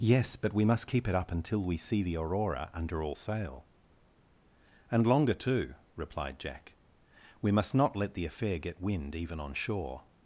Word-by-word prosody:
"Yes, 120 +1 +6
but 110 - -1
we 105 +1 +3
must 115 0 +5
keep 125 -2 +1
it 95 - +1
up 90 0 0
until 90 +5 -1
we 90 -2 -1
see 105 +5 +1
the 85 -3 -2
Aurora 90 +3 -2
under 80 -1 -4
all 75 -1 -3
sail." 105 -3 -4 1.2
"And 115 -1 +4
longer 125 -1 +6
too," 130 -1 0 0.2
replied - - -7
Jack; - - -10 0.6
"we 105 - +2
must 105 +5 +3
not 140 -3 +5
let 100 0 -2
the 90 - -3
affair 95 +3 -2
get 85 +3 -8
wind 90 -7 -3
even 85 0 -6
on 75 -1 -8
shore. - - -3
100 Hz, 180 wpm, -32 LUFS, 85-110 Hz, 1.2 s, Yes